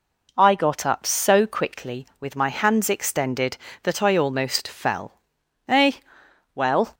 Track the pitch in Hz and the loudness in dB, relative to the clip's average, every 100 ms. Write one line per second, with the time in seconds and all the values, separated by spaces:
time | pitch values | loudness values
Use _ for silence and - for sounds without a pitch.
0 | _ _ _ - 196 202 156 147 139 - | _ _ _ 4 4 4 0 0 -4 -2
1 | - - - 196 214 - - - 127 123 | -4 -2 4 4 4 -2 -6 -6 -12 -12
2 | 139 _ 139 139 135 - 214 220 208 196 | -14 _ -12 -4 -4 0 2 2 0 -2
3 | - - 131 127 127 - - - - 175 | -2 -2 -2 -2 -4 -6 -18 -6 -6 0
4 | 202 185 139 131 131 - - - 131 92 | 2 2 0 -2 -4 -6 -8 -4 -4 -4
5 | 98 _ _ _ _ _ - 254 277 - | -10 _ _ _ _ _ 0 2 2 0
6 | _ - _ _ _ - 131 147 220 | _ -20 _ _ _ -4 0 0 0